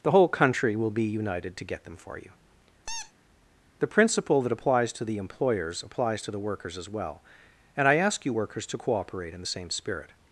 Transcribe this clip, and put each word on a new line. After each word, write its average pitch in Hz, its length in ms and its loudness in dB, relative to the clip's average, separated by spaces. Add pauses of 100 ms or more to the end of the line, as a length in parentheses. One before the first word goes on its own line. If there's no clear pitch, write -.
The 151 80 4
whole 175 200 8
country 123 460 4
will 110 160 0
be 113 120 0
united 98 540 -2
to - 80 -10
get 87 180 -8
them 82 140 -14
for - 200 -12
you. - 140 -18 (1500)
The 147 80 0
principle 196 540 2
that 120 120 0
applies 120 400 2
to - 120 -6
the 107 120 -4
employers 95 680 -2
applies 113 400 -2
to - 80 -8
the 101 80 -4
workers 98 380 -6
as 90 120 -10
well, 92 340 -6 (540)
and 143 100 4
I 143 100 8
ask 196 280 0
you 135 80 0
workers 110 360 -2
to 120 120 -8
cooperate 92 560 -2
in 90 80 -12
the 90 40 -12
same 90 260 -8
spirit. - 400 -6 (220)